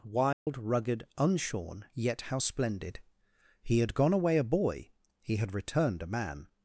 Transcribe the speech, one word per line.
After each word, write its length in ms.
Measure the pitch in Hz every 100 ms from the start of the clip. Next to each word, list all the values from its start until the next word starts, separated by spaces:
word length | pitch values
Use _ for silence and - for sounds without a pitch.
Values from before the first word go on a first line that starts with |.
Wild, 540 | 110 110 135 143 - 139
rugged, 480 | 107 120 113 117 - -
unshorn, 680 | 151 180 - 101 82 87 -
yet 280 | - 117 113
how 180 | - 131
splendid! 600 | - - 120 98 90 - - _ _ _ _ _
He 160 | - 117
had 160 | 117 -
gone 180 | 147
away 240 | 196 170 160
a 60 |
boy, 460 | 117 170 160 71 - _ _ _
he 160 | - 107
had 160 | 107
returned 480 | 98 - 151 151 87
a 60 | 82
man. 400 | 117 98 71 71 _